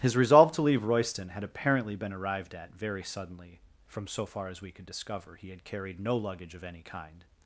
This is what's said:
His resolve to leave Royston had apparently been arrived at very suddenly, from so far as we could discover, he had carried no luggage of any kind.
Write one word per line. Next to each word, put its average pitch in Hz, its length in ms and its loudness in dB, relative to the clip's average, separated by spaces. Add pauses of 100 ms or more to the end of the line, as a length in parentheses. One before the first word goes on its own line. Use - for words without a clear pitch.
His 123 160 2
resolve 147 360 10
to 160 100 0
leave 139 200 4
Royston 113 460 0
had 101 140 -8
apparently 113 520 0
been 101 160 -6
arrived 95 440 -4
at 85 200 -14
very 98 280 -6
suddenly, 87 560 -12 (260)
from 101 220 -10
so - 180 -4
far 98 220 -8
as 92 120 -12
we 95 120 -12
could 90 160 -18
discover, 92 480 -10
he 95 160 -14
had 92 120 -16
carried 95 360 -8
no 117 180 0
luggage 90 380 -8
of 87 80 -14
any 85 180 -14
kind. 82 420 -14 (220)